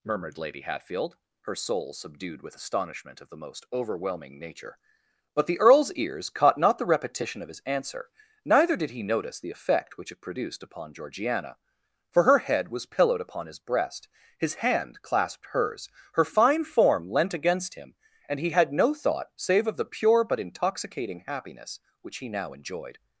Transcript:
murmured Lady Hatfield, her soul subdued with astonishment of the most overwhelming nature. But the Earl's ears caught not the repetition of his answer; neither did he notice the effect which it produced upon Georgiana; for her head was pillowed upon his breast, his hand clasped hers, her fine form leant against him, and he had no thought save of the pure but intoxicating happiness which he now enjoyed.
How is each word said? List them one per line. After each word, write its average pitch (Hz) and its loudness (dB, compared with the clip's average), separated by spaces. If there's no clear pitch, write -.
murmured 90 -6
Lady 73 -6
Hatfield, 90 -6
her 101 -6
soul 80 -4
subdued 78 -12
with - -14
astonishment 78 -8
of 71 -20
the 80 -16
most 76 -14
overwhelming 90 -6
nature. 78 -14
But 147 2
the 175 -2
Earl's 254 8
ears 80 -6
caught - 4
not 175 4
the 254 -4
repetition 151 -2
of 80 -8
his 80 -16
answer; 135 -6
neither 302 4
did 170 -4
he 117 -8
notice 101 -2
the 85 -8
effect - -2
which - -12
it 92 -18
produced 90 -8
upon 78 -14
Georgiana; 82 -6
for 175 6
her 247 8
head 95 0
was 120 -8
pillowed 117 2
upon 87 -8
his 80 -14
breast, - -4
his 160 -2
hand 127 -2
clasped - -2
hers, 107 -2
her 160 4
fine 277 4
form 110 4
leant 170 2
against 175 0
him, - -14
and 139 -4
he 165 -2
had 160 4
no 233 2
thought 76 -2
save 202 2
of 185 -4
the - -2
pure 226 4
but 135 0
intoxicating 107 -4
happiness 90 -10
which - -12
he 127 -8
now 95 -4
enjoyed. 71 -10